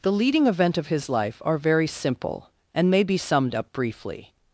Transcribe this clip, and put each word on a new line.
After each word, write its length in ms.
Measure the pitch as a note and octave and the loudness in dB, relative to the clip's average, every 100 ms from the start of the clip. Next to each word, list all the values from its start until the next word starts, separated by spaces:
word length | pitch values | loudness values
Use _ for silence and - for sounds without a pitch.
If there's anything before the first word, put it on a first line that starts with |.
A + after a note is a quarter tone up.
The 80 | F#3 | 0
leading 360 | G3+ B3 D#4 C#4 | 0 2 4 2
event 300 | F3+ F3 E3+ | 4 2 0
of 100 | D3+ | -2
his 220 | D#3+ - | -4 -2
life 320 | B2 G#2 - | -2 -2 -4
are 120 | - D#3+ | -4 0
very 300 | D#3 D#3+ D#3+ | 2 2 0
simple 640 | - D3 B2 - - - _ _ | -2 -4 -2 -6 -8 -14 _ _
and 160 | - F3+ | 0 2
may 140 | F#3 | 2
be 140 | G3 F#3 | 2 -2
summed 360 | - D3 B2+ | 0 0 2
up 180 | A2+ - | -4 -6
briefly. 600 | - A#2+ - G2+ G2 G2+ _ _ | -4 -4 -6 -12 -12 -16 _ _